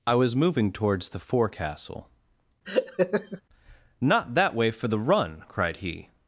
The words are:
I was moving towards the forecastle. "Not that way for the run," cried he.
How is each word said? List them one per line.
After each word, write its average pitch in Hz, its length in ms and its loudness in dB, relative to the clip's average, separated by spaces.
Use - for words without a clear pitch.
I 120 80 4
was 123 200 2
moving 131 360 2
towards 101 380 0
the 98 100 -10
forecastle. - 880 -4
"Not 143 340 0
that 180 200 2
way 113 160 2
for 113 160 -6
the 107 140 0
run," 110 480 0
cried 85 300 -2
he. 87 320 -8